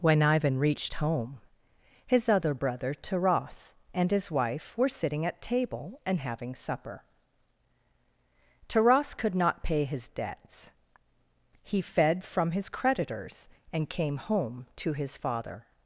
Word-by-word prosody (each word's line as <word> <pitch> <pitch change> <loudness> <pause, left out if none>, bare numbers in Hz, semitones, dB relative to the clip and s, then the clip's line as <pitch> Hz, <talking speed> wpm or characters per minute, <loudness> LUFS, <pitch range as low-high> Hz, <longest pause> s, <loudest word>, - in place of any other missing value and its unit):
When 155 -3 +6
Ivan 150 -3 +4
reached 150 +2 +1
home, 140 -6 -2 0.7
his 250 -1 +4
other 175 -9 +4
brother, 130 +1 -2
Taras, 185 +2 -1 0.2
and 180 0 +2
his 200 -3 0
wife 130 0 -2
were 255 +3 +3
sitting 160 - -2
at - - -5
table 245 - -3
and 190 -1 +1
having 125 -1 -6
supper. - - -7 1.6
Taras 250 +6 +5
could 215 -4 -1
not 175 -2 +2
pay 155 -3 +1
his 135 -3 -5
debts; - - -8 0.9
he 200 - 0
fed 165 +1 +3
from 170 -4 0
his 195 +3 -2
creditors 265 +1 -2 0.2
and 155 -2 -2
came 150 -4 -1
home 135 - -2
to 160 - -1
his 145 -2 -5
father. 115 -1 -5
160 Hz, 130 wpm, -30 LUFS, 140-195 Hz, 1.6 s, When